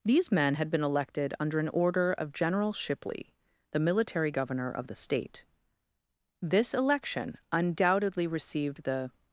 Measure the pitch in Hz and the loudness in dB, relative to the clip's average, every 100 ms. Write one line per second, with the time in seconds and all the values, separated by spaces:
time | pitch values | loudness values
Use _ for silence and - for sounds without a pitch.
0 | 214 285 370 175 143 143 156 160 147 143 | 4 2 4 2 4 2 0 0 2 0
1 | 139 151 139 - 151 156 156 - 175 180 | 0 -2 -4 -2 0 0 0 2 2 2
2 | 180 - 151 - 165 190 208 214 - - | 0 0 -4 -2 0 2 -2 -4 -6 -6
3 | - - - _ _ _ _ 151 160 196 | -6 -10 -12 _ _ _ _ 0 2 2
4 | 220 175 156 147 131 127 127 - 127 95 | 0 0 0 -2 -2 -2 -2 -6 -8 -12
5 | - 131 - - _ _ _ _ _ _ | -2 -2 -2 -14 _ _ _ _ _ _
6 | _ _ _ _ 165 185 240 - 262 285 | _ _ _ _ 0 2 2 0 2 0
7 | - - - - _ 165 175 160 180 196 | -2 -4 -6 -10 _ 0 0 2 4 4
8 | 202 185 170 160 - 151 143 143 - 131 | 2 0 -2 -2 -4 -2 -2 -4 -2 -2
9 | 131 _ _ | -4 _ _